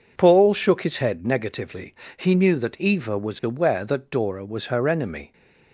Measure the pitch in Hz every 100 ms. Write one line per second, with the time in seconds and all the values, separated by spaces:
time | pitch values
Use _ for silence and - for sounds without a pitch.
0 | _ - 180 180 202 202 - 170 170 -
1 | 123 85 98 131 107 - - 92 90 _
2 | - - 185 180 190 156 113 - 196 196
3 | 110 101 104 98 117 127 170 98 107 139
4 | 131 135 104 95 101 110 - 123 139 165
5 | 113 78 71 _ _ _ _